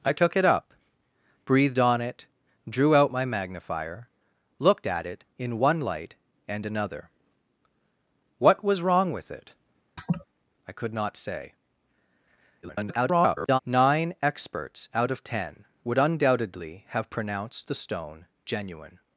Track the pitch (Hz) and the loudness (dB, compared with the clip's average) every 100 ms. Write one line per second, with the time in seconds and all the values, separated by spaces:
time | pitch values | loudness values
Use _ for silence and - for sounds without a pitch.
0 | 139 147 170 190 185 98 _ _ _ _ | -2 2 2 4 4 4 _ _ _ _
1 | _ _ _ _ - 131 139 127 123 120 | _ _ _ _ 2 4 4 4 4 2
2 | 120 - - _ _ _ - 117 147 147 | -2 -10 -20 _ _ _ -8 0 4 6
3 | 143 127 131 110 92 90 - 80 80 92 | 4 0 -4 -4 -6 -10 -6 -6 -6 -10
4 | 120 _ _ _ _ _ 151 202 98 85 | -16 _ _ _ _ _ 2 2 -2 -4
5 | 87 95 _ - 123 113 135 165 117 80 | -6 -12 _ -10 -6 2 2 2 -4 -6
6 | 82 - _ _ - 104 104 107 104 73 | -10 -18 _ _ -10 -8 -4 -4 -6 -8
7 | - _ _ _ _ _ _ _ _ _ | -14 _ _ _ _ _ _ _ _ _
8 | _ _ _ _ 135 190 202 196 180 180 | _ _ _ _ 6 6 0 0 2 2
9 | 185 107 - - - _ _ _ _ - | 2 -4 -10 -16 -16 _ _ _ _ -18
10 | - - - _ _ _ - - 113 110 | -6 -6 -6 _ _ _ -18 -8 -6 -2
11 | 104 - - 82 67 _ _ _ _ _ | -4 -4 -6 -8 -10 _ _ _ _ _
12 | _ _ _ _ _ _ 87 - 104 - | _ _ _ _ _ _ -12 -6 -4 -2
13 | 127 175 139 - - 131 - 127 131 151 | 2 4 2 2 0 0 2 4 4 2
14 | 165 - 143 - - - 71 - - 113 | -2 -2 -4 -2 -8 -8 -8 -12 -6 -2
15 | 120 131 - 113 82 - _ _ 117 120 | -2 -4 -6 -6 -6 -12 _ _ -2 2
16 | 151 160 143 127 110 90 80 90 _ 117 | 2 4 2 2 -2 -6 -12 -14 _ -6
17 | 110 - 104 101 110 - - - - 92 | -4 -6 -6 -6 -8 -12 -8 -8 -6 -8
18 | 78 80 87 _ - 110 98 82 76 90 | -8 -14 -20 _ -8 -6 -6 -12 -16 -20
19 | _ | _